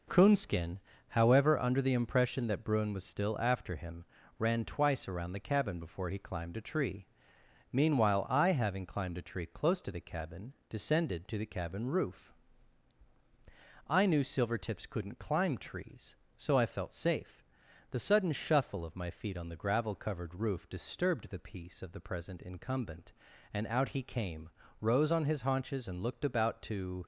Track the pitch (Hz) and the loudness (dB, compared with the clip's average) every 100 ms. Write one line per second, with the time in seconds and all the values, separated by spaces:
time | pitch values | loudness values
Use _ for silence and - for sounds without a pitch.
0 | - - 202 208 - 90 85 92 - - | 4 8 8 8 4 0 -2 -6 -12 -20
1 | _ 117 117 131 139 151 123 127 131 123 | _ 4 6 6 6 2 2 2 2 0
2 | 120 127 123 - 117 95 - 107 107 98 | 2 2 2 0 -2 -2 0 0 0 -4
3 | - - 101 110 117 123 - 82 85 85 | -6 -2 -2 0 0 -2 -4 -8 -8 -10
4 | - - - _ 113 117 113 - 147 135 | -16 -20 -20 _ 0 2 -2 2 2 2
5 | - 87 87 101 - 143 123 87 82 - | -2 -4 -4 -6 0 0 0 -4 -8 -4
6 | 90 95 - 87 85 87 - 156 120 92 | -4 -4 -4 -6 -4 -8 -4 -2 -2 -4
7 | - _ _ _ - _ _ 123 156 139 | -14 _ _ _ -20 _ _ 2 4 4
8 | 107 101 - 131 180 147 107 95 92 - | 4 4 2 2 4 2 0 -2 -4 -4
9 | 92 87 - 92 85 - 151 185 - 87 | -2 -4 -6 -6 -6 0 0 0 -4 -8
10 | - 85 80 85 117 - _ 110 - 156 | -8 -8 -8 -10 -12 -16 _ -6 0 0
11 | 151 87 - 107 104 95 85 95 120 175 | 2 -4 -4 -6 -4 -4 -4 -4 -2 -2
12 | 107 - - - _ _ _ _ _ _ | -2 -6 -20 -20 _ _ _ _ _ _
13 | - _ _ _ - - - - - 160 | -20 _ _ _ -20 -20 -20 -20 0 2
14 | 202 151 131 - 113 117 - 104 - 110 | 6 4 2 2 2 0 -2 -6 -4 -4
15 | 98 - - 156 190 127 - - - - | -4 -8 -2 0 2 -2 -4 -10 -10 -12
16 | - - _ _ - 135 117 - 90 - | -14 -14 _ _ 2 4 4 0 -6 0
17 | 170 139 - - _ _ _ - _ 123 | 0 0 -4 -20 _ _ _ -20 _ -2
18 | - 208 185 143 - 151 - 92 82 92 | 4 4 4 -2 4 4 4 -6 -6 -4
19 | 87 - 107 90 85 - 101 107 113 101 | -4 -4 -6 -4 -6 -4 0 2 0 -4
20 | - 87 87 87 110 90 - 92 - - | -4 -4 -6 -4 -2 -2 -6 -10 -8 -2
21 | 185 143 98 90 - 98 85 - 87 87 | 0 0 -4 -10 -10 -12 -10 -10 -10 -10
22 | - 90 85 92 90 90 - 131 110 82 | -6 -6 -6 -10 -10 -10 -4 -4 -4 -10
23 | - _ - - - 104 110 117 131 139 | -16 _ -20 -20 -8 -4 0 0 0 -2
24 | - 123 98 80 80 _ - - 107 127 | -4 -4 -4 -6 -12 _ -20 -4 2 2
25 | 151 165 147 151 123 135 - 135 110 90 | 4 2 2 0 0 0 -2 -6 -4 -2
26 | 107 - 143 113 110 - - 104 92 92 | -4 -2 -2 2 0 0 -6 -4 -2 -4